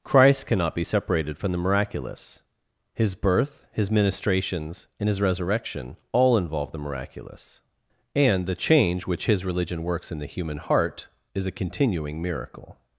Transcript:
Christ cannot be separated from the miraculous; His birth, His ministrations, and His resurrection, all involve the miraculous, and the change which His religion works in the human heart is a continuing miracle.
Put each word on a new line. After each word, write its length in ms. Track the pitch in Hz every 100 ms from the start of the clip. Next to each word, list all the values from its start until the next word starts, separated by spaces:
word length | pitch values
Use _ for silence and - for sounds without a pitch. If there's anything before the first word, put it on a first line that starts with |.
Christ 420 | - 139 135 135
cannot 300 | - 104 85
be 80 | -
separated 560 | 82 104 - 85 76 76
from 140 | 95
the 60 | 90
miraculous; 840 | 90 101 104 82 60 50 - - _ _ _ _ _
His 200 | - 110
birth, 520 | 92 98 92 143 - _
His 200 | - 101
ministrations, 960 | 107 101 - - 92 - 87 78 87 - _
and 80 | 104
His 140 | 98
resurrection, 760 | 98 87 90 110 - 73 64 78 _
all 240 | 120 127 113
involve 360 | 85 76 71
the 60 | 78
miraculous, 840 | 73 67 65 - 50 - - - _ _ _ _ _ 143
and 300 | 135 95 90
the 100 | 90
change 500 | - 156 92 90 -
which 220 | 87 -
His 180 | 101 95
religion 380 | 90 87 85
works 280 | 85 85 -
in 60 | 76
the 80 | 73
human 320 | - 82 73
heart 500 | - - 85 - - _ _ 98
is 100 | 92
a 60 |
continuing 680 | - 90 - 135 87 73 78
miracle. 580 | 87 73 - - - - _